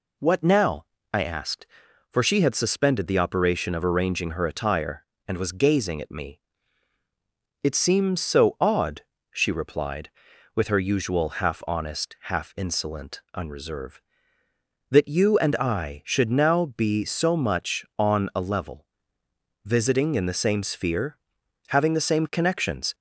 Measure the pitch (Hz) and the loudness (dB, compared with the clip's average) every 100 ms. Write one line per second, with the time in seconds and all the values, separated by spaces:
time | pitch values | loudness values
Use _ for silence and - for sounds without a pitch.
0 | _ _ 147 180 165 196 175 78 _ _ | _ _ 0 2 4 4 4 -2 _ _
1 | _ 107 82 80 - - - - _ _ | _ -2 -2 -4 -6 -10 -12 -20 _ _
2 | _ 120 123 208 156 - 113 - 143 120 | _ 0 2 4 2 2 -2 2 2 2
3 | 90 92 87 92 87 90 - 85 90 87 | 0 0 2 2 2 2 -2 -2 0 2
4 | 92 90 85 82 85 - 110 90 78 76 | 0 -2 -4 -4 -4 -2 -2 0 -2 -10
5 | _ _ - 90 90 92 139 151 95 76 | _ _ -8 -4 -6 2 2 2 -2 -6
6 | - 78 69 - _ _ _ _ _ _ | -8 -10 -12 -14 _ _ _ _ _ _
7 | _ _ _ _ _ _ 143 - - 196 | _ _ _ _ _ _ -2 0 2 2
8 | 196 180 - 147 110 - 190 208 78 76 | 2 0 2 6 4 4 0 2 -2 -6
9 | _ _ _ - - 80 76 80 71 69 | _ _ _ -4 -2 -2 -4 -6 -6 -8
10 | 76 _ _ - _ - 107 101 95 101 | -12 _ _ -20 _ -2 2 2 2 0
11 | - 90 78 - 90 80 - 85 78 73 | 0 0 0 0 -2 -2 -4 -4 -4 -8
12 | - - - 85 - - 92 - 78 76 | -10 -12 -6 -4 -4 -8 -4 -4 -6 -10
13 | 71 - _ - 80 71 78 73 65 - | -12 -16 _ -10 -8 -10 -8 -8 -10 -14
14 | _ _ _ _ _ _ _ _ _ 135 | _ _ _ _ _ _ _ _ _ 4
15 | 143 156 202 214 151 135 131 101 76 73 | 4 2 2 4 2 0 -2 -2 -4 -10
16 | - - 117 127 151 170 165 - 110 104 | -4 0 2 2 4 2 -2 -2 0 0
17 | 101 - 165 170 120 90 - - - - | -2 0 0 2 0 0 -2 -8 -8 -2
18 | 104 104 98 95 90 101 76 71 _ _ | 2 2 0 -4 -2 -4 -6 -14 _ _
19 | _ _ _ _ _ _ 101 117 113 127 | _ _ _ _ _ _ -2 0 2 2
20 | 156 131 90 90 113 104 98 - 87 82 | 2 0 0 0 0 0 -4 -4 -2 -2
21 | 139 _ _ _ _ _ _ 143 156 160 | -4 _ _ _ _ _ _ 0 2 0
22 | - 160 160 - 175 185 - 67 - - | 0 0 0 0 -2 -2 -6 -4 -8 -8